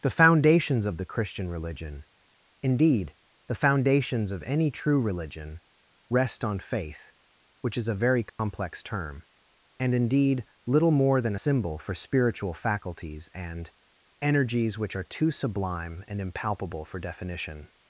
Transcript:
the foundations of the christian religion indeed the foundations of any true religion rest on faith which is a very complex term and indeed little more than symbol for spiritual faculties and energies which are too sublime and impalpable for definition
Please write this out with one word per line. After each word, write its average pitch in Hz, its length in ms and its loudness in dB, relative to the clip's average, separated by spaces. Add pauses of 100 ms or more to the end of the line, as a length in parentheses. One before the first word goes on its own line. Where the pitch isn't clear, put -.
the 139 80 0
foundations 156 760 6
of 90 100 -2
the 90 80 -4
christian 101 420 -4
religion 80 580 -6 (580)
indeed 131 500 2 (320)
the - 160 -4
foundations 135 680 2
of 95 160 -6
any 151 240 2
true 147 280 2
religion 80 640 -4 (480)
rest 123 340 0
on 107 140 -2
faith 92 560 -6 (480)
which 123 160 -2
is 110 100 -2
a 113 60 0
very 120 300 2
complex - 580 -4
term 78 440 -6 (540)
and 127 140 0
indeed 127 500 2 (220)
little 151 240 4
more 135 320 4
than 110 160 0
symbol 98 400 0
for - 160 -6
spiritual 113 600 0
faculties 82 840 -6
and 85 360 -8 (500)
energies 120 580 2
which 107 160 -4
are 95 80 -4
too - 260 -2
sublime 92 800 -4
and 101 140 -6
impalpable 92 640 -6
for 92 160 -10
definition 85 680 -8 (180)